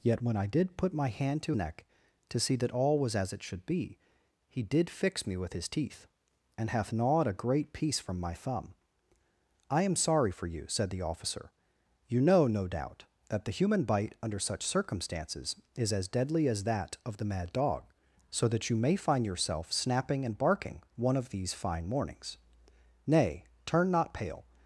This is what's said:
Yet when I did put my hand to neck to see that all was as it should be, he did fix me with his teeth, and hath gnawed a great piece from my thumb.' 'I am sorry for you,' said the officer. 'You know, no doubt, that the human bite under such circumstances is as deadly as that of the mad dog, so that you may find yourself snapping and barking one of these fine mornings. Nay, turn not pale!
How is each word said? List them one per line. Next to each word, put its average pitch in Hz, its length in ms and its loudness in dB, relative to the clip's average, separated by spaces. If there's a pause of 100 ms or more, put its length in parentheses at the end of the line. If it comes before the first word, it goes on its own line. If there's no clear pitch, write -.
Yet 117 220 2
when 117 120 2
I 101 120 0
did 165 300 2
put 190 160 0
my 143 160 0
hand 139 340 -2
to 123 120 0
neck 85 300 -4 (440)
to 120 100 -2
see 131 180 2
that 120 140 0
all 143 280 2
was 113 160 0
as 98 180 0
it 98 100 -12
should 90 220 -10
be, - 320 -4 (500)
he 131 140 -6
did 151 280 2
fix - 360 -2
me 95 100 -2
with 90 180 -4
his 85 140 -6
teeth, - 400 -6 (500)
and 110 120 -4
hath 107 240 -2
gnawed 131 340 2
a 98 60 0
great 135 400 0
piece 156 260 -2
from 90 200 -6
my 87 140 -4
thumb.' 104 400 -6 (960)
'I 156 140 4
am 190 120 2
sorry 147 360 4
for 90 160 -6
you,' 80 200 -6
said 98 220 0
the 95 120 -4
officer. - 500 -6 (560)
'You 120 120 2
know, 165 260 8
no 104 220 2
doubt, 76 380 -6 (240)
that 107 160 -2
the 110 120 -4
human 196 280 2
bite 107 360 0
under 107 160 -4
such - 280 -4
circumstances - 920 -4 (220)
is 110 160 0
as 95 160 -2
deadly 147 380 2
as 101 180 0
that 110 400 -2
of 110 120 -8
the 110 80 -4
mad 92 280 -4
dog, 123 300 0 (460)
so 117 200 2
that 113 200 -2
you 120 60 2
may 135 220 4
find 131 280 2
yourself 87 460 -2
snapping 135 540 0
and 110 120 -4
barking - 460 0 (140)
one 127 180 2
of 127 140 -2
these 95 240 -4
fine 82 340 -4
mornings. 107 500 -6 (720)
Nay, 127 380 4 (200)
turn 180 240 4
not 170 240 2
pale! - 320 -8 (200)